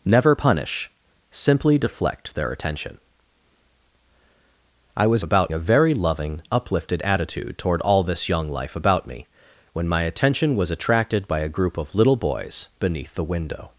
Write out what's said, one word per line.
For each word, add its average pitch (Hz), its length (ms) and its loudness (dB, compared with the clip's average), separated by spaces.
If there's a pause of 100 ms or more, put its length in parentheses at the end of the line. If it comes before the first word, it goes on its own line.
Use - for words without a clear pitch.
Never 127 320 4
punish; - 580 0 (400)
simply 143 460 4
deflect - 580 -4
their 65 160 -2
attention. - 480 -8 (2000)
I 107 120 2
was 113 160 2
about 90 300 2
a 80 60 -4
very 127 360 2
loving, 80 560 -2
uplifted 90 520 -2
attitude - 560 -4
toward 87 240 0
all 98 200 4
this 85 260 -2
young 82 200 0
life 69 280 -6
about 92 300 2
me 60 200 -12 (460)
when 85 140 -4
my 85 160 0
attention 135 540 0
was 92 140 0
attracted 110 580 0
by 78 120 -2
a 78 80 -4
group 87 300 -2
of 76 160 -8
little 117 220 4
boys 65 520 -4 (120)
beneath 80 340 -4
the 87 100 -4
window. 80 440 -6 (100)